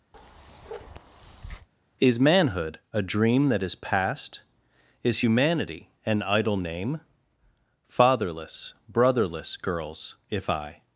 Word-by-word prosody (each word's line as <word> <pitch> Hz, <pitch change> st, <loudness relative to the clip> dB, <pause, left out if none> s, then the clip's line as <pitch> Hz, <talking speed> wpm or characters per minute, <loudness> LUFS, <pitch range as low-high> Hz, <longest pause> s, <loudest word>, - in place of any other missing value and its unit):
Is 125 Hz, -3 st, +5 dB
manhood 130 Hz, -, +3 dB
a 105 Hz, -, 0 dB
dream 115 Hz, +9 st, +3 dB
that 105 Hz, -7 st, +1 dB
is 95 Hz, -, -3 dB
past? -, -, -2 dB, 0.6 s
Is 120 Hz, 0 st, +1 dB
humanity 135 Hz, +8 st, +1 dB, 0.2 s
an 110 Hz, -1 st, +1 dB
idle 105 Hz, +1 st, +1 dB
name? 95 Hz, -, -5 dB, 0.9 s
Fatherless, 95 Hz, -11 st, +1 dB
brotherless 115 Hz, -, +1 dB
girls, 80 Hz, -4 st, -6 dB
if -, -, -5 dB
I 75 Hz, -1 st, -4 dB
110 Hz, 95 wpm, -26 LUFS, 90-125 Hz, 0.9 s, Is